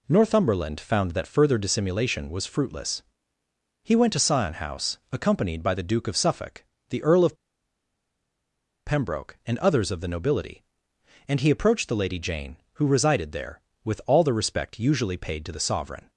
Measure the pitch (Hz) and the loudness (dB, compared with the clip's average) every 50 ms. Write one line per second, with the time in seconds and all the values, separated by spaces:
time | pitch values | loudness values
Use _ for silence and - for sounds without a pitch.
0 | _ - 147 202 226 - - 214 190 120 101 90 78 76 76 - - - 113 104 | _ 4 4 4 4 6 4 2 4 4 2 0 -2 -4 -6 -8 -4 0 0 0
1 | 98 87 80 92 82 - - 147 147 143 131 110 98 92 - 117 101 95 90 104 | 0 0 -2 -4 -6 -2 4 4 4 4 4 0 0 -2 -2 0 -2 -2 0 -2
2 | 127 120 - - 71 71 82 98 - - - 135 135 - - 71 60 - - - | -2 -2 -2 -6 -6 -6 -6 -6 -8 -4 -2 -4 -4 -2 -6 -8 -8 -8 -8 -8
3 | _ _ _ _ _ _ _ _ _ _ _ _ _ _ _ _ _ - 226 226 | _ _ _ _ _ _ _ _ _ _ _ _ _ _ _ _ _ 2 4 4
4 | 240 226 - 151 - - 160 131 104 80 76 - 78 73 69 69 - - - _ | 4 2 2 0 0 2 2 2 0 -2 -4 -6 -8 -8 -6 -6 -8 -8 -8 _
5 | _ _ - 120 - 202 208 - 117 90 80 82 82 95 95 92 90 87 113 117 | _ _ -10 -2 0 0 2 2 0 -2 -2 -2 0 0 0 0 -2 -2 -2 -2
6 | - 110 95 - - 170 - - - - _ - _ _ _ _ _ _ - 120 | -2 -2 -4 0 0 0 -2 -2 -10 -14 _ -20 _ _ _ _ _ _ -8 -2
7 | - 151 170 185 175 156 - _ _ _ _ _ _ _ _ _ _ _ _ _ | 2 4 4 6 4 2 0 _ _ _ _ _ _ _ _ _ _ _ _ _
8 | _ _ _ _ _ _ _ _ _ _ _ _ _ _ _ _ _ - 147 147 | _ _ _ _ _ _ _ _ _ _ _ _ _ _ _ _ _ -2 0 0
9 | 123 85 78 69 - - - _ _ - 117 - - 196 165 123 98 87 101 82 | 0 -2 -4 -6 -6 -12 -20 _ _ -6 -4 2 2 2 2 2 0 0 -4 -4
10 | 90 87 87 87 87 139 147 98 - - - - _ _ _ _ _ _ _ _ | -4 -4 -4 -2 -2 0 -2 -2 -2 -6 -14 -18 _ _ _ _ _ _ _ _
11 | _ _ _ - _ - 143 127 127 156 135 - - 214 233 - - - 123 104 | _ _ _ -20 _ -4 -2 2 4 2 2 4 4 2 2 2 0 -2 0 0
12 | 98 92 92 87 80 92 82 76 71 67 - _ _ _ _ - 147 139 139 131 | 0 -2 -2 -4 -4 -4 -6 -6 -6 -10 -14 _ _ _ _ -2 2 2 4 4
13 | 151 151 147 104 82 73 80 76 65 62 - _ _ _ _ _ _ 107 104 - | 4 2 2 2 -2 -6 -8 -8 -8 -8 -12 _ _ _ _ _ _ -4 -4 -4
14 | - - 131 165 170 143 117 110 98 - _ 85 67 - - - 107 139 151 120 | 0 4 4 4 6 4 2 0 -2 -2 _ -4 -6 -6 -6 -2 0 0 2 2
15 | 127 95 90 87 - - 80 78 78 - 80 76 - - 110 82 71 65 69 - | 0 -2 -2 -6 -4 -6 -6 -6 -6 -10 -8 -6 -4 -2 -2 -4 -4 -8 -12 -16
16 | - _ _ | -16 _ _